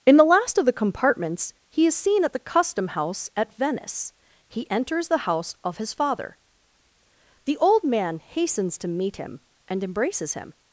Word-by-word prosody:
In 265 +3 +10
the 310 - +11
last 380 +9 +5
of 395 - +4
the 250 - +4
compartments 195 - 0 0.2
he 320 +1 +3
is 325 -2 +4
seen 400 +1 +4
at 305 - -1
the 260 - -4
custom 335 - +1
house 165 +3 -3
at 215 +1 -3
Venice; 275 +6 -3 0.3
he 230 +2 -8
enters 320 +11 -2
the 320 - 0
house 165 0 -2
of 180 -1 -5
his 220 0 -5
father; 285 -3 -3 1.1
the 285 +1 -1
old 410 +7 +5
man 200 - -1
hastens 205 - -1
to - - -7
meet 185 +3 -4
him, - - -12 0.3
and 190 +1 -5
embraces 210 - -2
him. - - -13
245 Hz, 180 wpm, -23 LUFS, -, 1.1 s, the